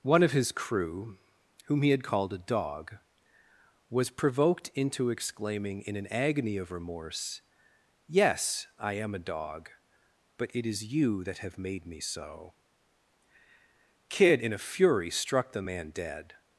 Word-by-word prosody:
One 165 +6 +8
of 170 - +6
his 130 -4 +3
crew, 95 +4 -4 0.5
whom 145 -1 +2
he 145 - +7
had 135 -2 +3
called 100 -6 -1
a 100 - -6
dog, 90 - -4 0.9
was 125 +1 +1
provoked 145 +6 +2
into 135 -3 0
exclaiming, 105 -3 -4
in 105 0 -6
an 100 0 -7
agony 130 -2 0
of 90 -2 -6
remorse, 85 -2 -7 0.7
"Yes, - - +4
I 105 0 -3
am 105 0 -4
a 85 -4 -8
dog; - - -7 0.7
but - - -5
it 120 -1 -2
is 110 0 -3
you 120 -11 +1
that 95 -2 -7
have 95 -4 -10
made 95 -2 -7
me 80 -3 -13
so." - - -7 1.5
Kidd, - - +8
in 115 -1 -2
a 105 - -4
fury, 185 - +4
struck 130 +7 +1
the 100 - -4
man 90 -4 -7
dead. - - -9
105 Hz, 150 wpm, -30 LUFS, 95-130 Hz, 1.5 s, One